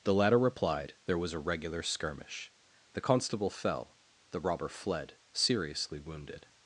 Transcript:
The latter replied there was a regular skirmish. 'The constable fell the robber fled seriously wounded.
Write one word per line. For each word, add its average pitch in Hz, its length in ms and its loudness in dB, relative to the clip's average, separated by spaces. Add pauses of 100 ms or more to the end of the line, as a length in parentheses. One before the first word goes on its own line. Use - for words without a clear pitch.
The 101 100 4
latter 104 260 8
replied 85 560 0 (100)
there 90 120 0
was 85 160 -2
a 82 60 -4
regular 82 440 -4
skirmish. - 680 -6 (420)
'The - 80 -4
constable 120 480 2
fell - 480 -4 (340)
the 92 80 -6
robber 76 300 -2
fled 80 480 -6 (160)
seriously 78 680 0
wounded. 73 480 -12 (180)